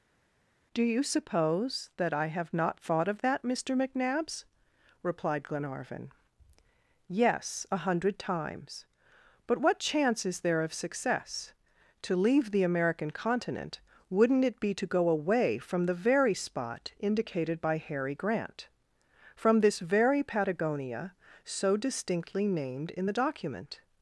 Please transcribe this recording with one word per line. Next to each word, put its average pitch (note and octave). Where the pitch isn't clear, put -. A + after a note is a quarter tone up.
"Do A#3
you A#3
suppose F#3+
that E3
I D#3
have D#3+
not E3
thought E3
of G#3
that, C4
Mister B3
McNabbs?" C4
replied E3
Glenarvan. C#3
"Yes, G3+
a F#3+
hundred F3+
times. -
But A#3+
what D#4+
chance C4+
is F3+
there E3
of D#3+
success? -
To F#3
leave A3
the G3+
American E3+
continent, -
wouldn't B3
it A#3+
be G#3
to F#3+
go F3
away D#3+
from F3
the F3+
very A#3
spot -
indicated F#3+
by D#3+
Harry C#3+
Grant, F#3
from A3+
this G#3
very A3+
Patagonia D#3+
so G3
distinctly G3+
named D3+
in F#3+
the G#3
document." F3